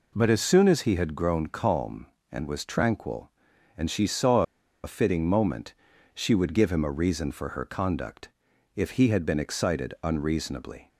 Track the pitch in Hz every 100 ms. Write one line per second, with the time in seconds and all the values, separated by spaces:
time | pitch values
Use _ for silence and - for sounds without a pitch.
0 | _ 101 110 110 - 185 196 160 - 90
1 | 85 73 85 82 78 - 110 80 55 55
2 | - _ _ - 73 73 - - 113 104
3 | - 57 - _ _ _ _ - 80 -
4 | 101 - 131 120 85 _ _ _ - -
5 | 104 87 82 104 101 58 - _ _ _
6 | _ - - 104 87 80 101 85 73 71
7 | 90 85 73 - 69 73 - - 95 76
8 | 58 - - _ _ _ _ - 95 -
9 | 127 101 80 76 73 - 98 78 62 -
10 | 82 78 76 80 - 69 - - _